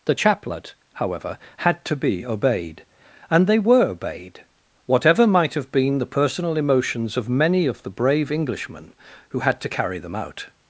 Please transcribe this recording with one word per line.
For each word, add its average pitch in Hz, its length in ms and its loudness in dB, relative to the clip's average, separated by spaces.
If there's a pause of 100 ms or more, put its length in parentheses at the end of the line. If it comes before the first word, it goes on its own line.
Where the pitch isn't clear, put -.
The 143 100 0
chaplet, - 600 -2 (180)
however, 90 440 -6 (200)
had 170 280 0
to 151 100 -2
be 120 300 -2
obeyed, 104 600 -2 (440)
and 170 180 4
they 220 120 2
were 220 280 4
obeyed, 87 580 -10 (400)
whatever 165 420 4
might 180 280 2
have 135 180 -6
been 139 240 2
the 127 160 -4
personal 156 420 -2
emotions 131 640 0
of 110 100 -4
many 160 380 2
of 127 180 -4
the - 80 -10
brave 139 400 0
Englishmen 139 600 -6 (360)
who 131 100 -4
had 123 200 0
to 120 100 -8
carry 92 300 -4
them 85 180 -10
out. 87 340 -10 (220)